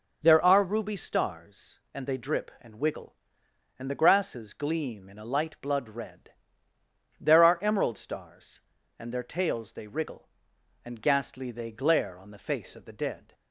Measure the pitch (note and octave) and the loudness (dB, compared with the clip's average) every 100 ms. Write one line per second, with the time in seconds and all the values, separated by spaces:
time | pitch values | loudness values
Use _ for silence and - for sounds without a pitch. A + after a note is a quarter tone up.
0 | _ _ D#3+ D#3+ F3 G3 F#3 G#3+ G3+ G3+ | _ _ 6 8 8 6 4 -2 -2 -2
1 | - G3 A#2+ E2+ E2+ - - - _ C#3 | 0 0 -2 -6 -14 -12 -12 -14 _ -8
2 | C3+ C3 B2 C#3+ - - A#2 G#2+ D3+ D3 | -4 -4 0 -2 -2 -18 -18 -2 -2 -2
3 | F2+ _ _ _ _ _ _ _ C3 C3 | -14 _ _ _ _ _ _ _ -8 4
4 | D#3+ G3 G3 B2 G#2+ - C#3+ E3 C#3+ G#2+ | 4 6 2 -6 -10 -6 -2 -2 -2 -6
5 | F#2+ G#2 A2 C#3 D#3+ - C#3+ C#3+ A#2 G#2+ | -12 -12 -2 -2 -2 -6 -2 -2 -2 -8
6 | G2+ E2+ - _ _ _ _ _ _ _ | -8 -12 -20 _ _ _ _ _ _ _
7 | _ _ D3+ D#3+ E3+ F3 G#3 G#3+ C#3 G#2+ | _ _ 4 8 8 6 0 2 0 -2
8 | - F#2+ F2 F2 - - _ _ _ - | -6 -8 -8 -18 -16 -16 _ _ _ -12
9 | A#2 B2 B2 E3+ F3+ A#2 A2 - G#2+ B2+ | -6 -6 -6 -2 -2 -2 -4 -10 -6 -6
10 | D#3 F2+ _ _ _ _ _ _ B2 A#2 | -6 -8 _ _ _ _ _ _ -12 -4
11 | D3 C#3 C3+ - B2+ A2+ A#2 A2 C#3 D#3+ | 0 0 -2 -6 -8 -6 -8 -2 2 2
12 | G2+ F2+ G2+ G#2 - C3+ G2 A2+ G2+ G#2 | 2 -8 -14 -12 -4 -4 -4 -10 -10 -4
13 | C#3+ F#2 - _ _ | -4 -4 -16 _ _